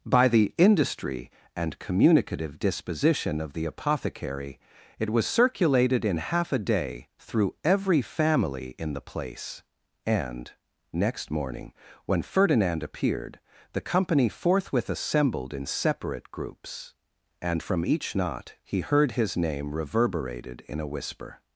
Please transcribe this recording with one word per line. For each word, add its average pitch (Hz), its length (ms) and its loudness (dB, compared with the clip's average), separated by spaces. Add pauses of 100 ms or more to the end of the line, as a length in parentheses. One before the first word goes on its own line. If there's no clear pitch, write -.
By 127 220 4
the 110 300 4
industry 135 720 2 (260)
and 85 240 -2
communicative 92 760 2
disposition 90 840 0
of 78 140 -6
the 80 120 -4
apothecary, 76 920 -4 (380)
it 107 140 -2
was 110 160 2
circulated 131 760 2
in 98 140 0
half 170 340 -2
a 131 80 0
day 78 480 -2 (120)
through 107 440 -2
every 190 380 2
family 82 760 0
in 80 140 -2
the 67 80 -4
place; - 600 -8 (440)
and, 64 460 -2 (400)
next 98 380 -2
morning, 62 440 -4 (320)
when 90 180 2
Ferdinand 113 580 2
appeared, 67 580 -4 (340)
the 95 80 -2
company 165 460 2
forthwith 175 640 0
assembled 92 640 -2
in 69 140 -6
separate 78 640 -4
groups, - 640 -10 (440)
and 85 220 -2
from 85 240 -2
each 143 300 -2
knot 82 480 -4
he 95 180 -2
heard 143 300 2
his 110 260 -2
name 73 360 -2
reverberated 71 960 -4
in 73 120 -4
a 78 80 -4
whisper. 67 540 -10 (140)